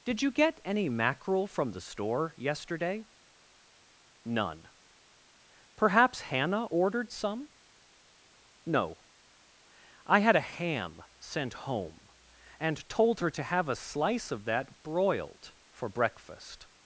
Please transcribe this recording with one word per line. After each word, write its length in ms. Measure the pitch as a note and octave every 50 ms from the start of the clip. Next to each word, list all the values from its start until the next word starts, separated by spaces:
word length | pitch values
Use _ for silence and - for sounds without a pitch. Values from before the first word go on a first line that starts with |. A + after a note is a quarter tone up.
| _
"Did 200 | A#3+ B3 G#3+ C4+
you 80 | C#4
get 280 | - - D4+ D#4+ D#4+ - -
any 240 | F3+ G3+ G#3+ G3 D3
mackerel 560 | A#2+ A2+ A2+ B2 C3+ - - - F#3+ F#3+ G3
from 260 | G3 - - D3 A#2+ -
the 80 | F#2
store 520 | - - - - G2+ G#2+ A#2 C3+ D#3+ D#3+ -
yesterday?" 720 | - A#2+ C#3 D3+ - - - F3 D#3 E3+ F3 G3 A3 G#3+ - - - - - _ - - - - - - - - - - - - _ - - _ - _
"None." 420 | A#2 A#2 A2+ G#2 F2 D#2 D#2+ E2 - - - - - - - - - - - - - _ _ - - - - - - _
"Perhaps 460 | - G#3+ G#3 F3+ A3+ B3 B3+ - -
Hannah 440 | - - - C3 C#3 E3 G3 G#3+ A#3+
ordered 460 | - - E3+ F3+ G3 G3 A#3+ A#3+ A3+
some?" 380 | - - - G3+ G#3 A#3+ D4 - _ _ _ - _ - _ _ _ _ _ _ _ _ _ _ _ - _ - _ _ _
"No. 320 | E3+ D#3+ B2+ F#2+ D#2+ E2 - - - _ _ _ _ _ _ _ _ _ _ _ - - - - - - - -
I 140 | - F3 G#3
had 140 | G3+ A#3 G#3
a 120 | E3+ -
ham 560 | - - - F3 E3+ D#3 A#2+ F#2 E2 D#2 G2+ - - - -
sent 500 | - - - D3+ C#3 A#2+ - - - C#3
home, 400 | C3 G#2+ F2+ D#2+ D#2+ - - - - - - - - - - - - -
and 300 | D#3 D#3+ D#3 D3 - -
told 300 | - - A3 A3+ A3+ -
her 100 | F3 E3
to 140 | - - C3+
have 260 | - F3 F3+ F3 C#3+
a 60 | A#2+
slice 560 | - - - - D3 D3+ F#3+ A#3+ A#3 - -
of 140 | C#3 A2 G#2+
that 360 | A#2 A2 B2 C3+ - - -
broiled 720 | - D#3 D#3 F3 F#3+ G3 D3+ G2+ D#2 - - - - - - - - -
for 180 | - - -
breakfast." 760 | G#2 G2 A#2 A#2+ A2 - - - - D#2+ - - - - - - - - _ _